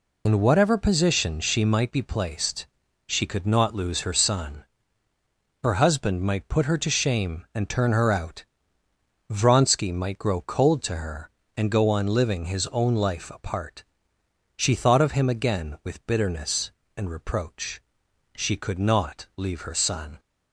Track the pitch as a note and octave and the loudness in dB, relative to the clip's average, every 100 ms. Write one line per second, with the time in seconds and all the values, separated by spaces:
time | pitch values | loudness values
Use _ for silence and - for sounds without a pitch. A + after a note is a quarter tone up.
0 | _ _ G#2+ G#2+ A2 E3 G3+ A3+ G#3 E3+ | _ _ 2 4 6 6 4 4 2 2
1 | F3 - F2 D#2 - - G#2+ G#2+ A#2+ C#3 | 2 2 -2 -4 -2 0 2 2 0 -4
2 | - A2+ F2 D2+ - - - _ _ _ | -4 -4 -4 -4 -6 -6 -16 _ _ _
3 | - - - G#2 F#2+ A2+ A2+ G#2+ F2+ E2+ | -6 -4 -2 -2 2 2 2 0 -4 -2
4 | F#2 F2 - G2 D2 D2 _ _ _ _ | -2 0 0 -2 -6 -12 _ _ _ _
5 | _ _ _ _ _ _ A#2+ F#2+ D#3 D3+ | _ _ _ _ _ _ -2 2 2 2
6 | G#2+ F2+ G2 G2 - D#3 C#3 F3 D#3 - | -2 0 0 -2 -2 -2 0 -2 -2 -2
7 | D3 A#2 F#2 E2 - A2+ G2+ - B2 A2 | 0 0 -2 -6 -8 -6 -4 0 2 4
8 | A#2 G2 E2 - _ _ _ _ _ _ | 2 0 -4 -16 _ _ _ _ _ _
9 | _ _ _ G2+ A#2+ B2+ C3+ - G2 F2+ | _ _ _ 2 6 6 4 0 -2 -4
10 | F#2 F#2+ G#2 F2+ - - C#3+ D3+ - E2 | -4 -4 -2 -2 -2 2 2 2 -2 -6
11 | D#2 D2+ - _ _ - G#2+ A2 G#2+ G#2 | -6 -10 -14 _ _ -4 0 4 4 2
12 | G2+ A2 A#2+ F#2 E2+ F#2+ F#2 A#2+ A#2+ A#2 | 2 2 0 -2 -4 -4 -4 0 2 2
13 | G2+ E2+ - - - G2 D#2 - _ _ | 0 -2 -10 -12 -6 -6 -8 -16 _ _
14 | _ _ _ _ _ - - A#2+ - B2+ | _ _ _ _ _ -4 0 2 4 4
15 | D3+ C#3 C3 A#2+ B2 G2 D#2 D2+ F#2 - | 4 2 0 0 -2 -2 -6 -8 -12 -10
16 | - A2+ G2 E2 D2+ - - _ _ - | -4 0 0 -2 -4 -6 -6 _ _ -8
17 | F#2+ D#2+ - G#2 E2 - - - _ _ | -8 -6 -6 -6 -6 -10 -12 -12 _ _
18 | _ _ _ - - G#2+ - F2+ G2+ A2 | _ _ _ -8 -4 -4 -4 -2 2 2
19 | D#2 - - - F#2+ F2 - D#2 - E2 | 0 -10 -18 -8 -6 -6 -6 -4 -2 -4
20 | D2+ D2+ _ _ _ | -10 -16 _ _ _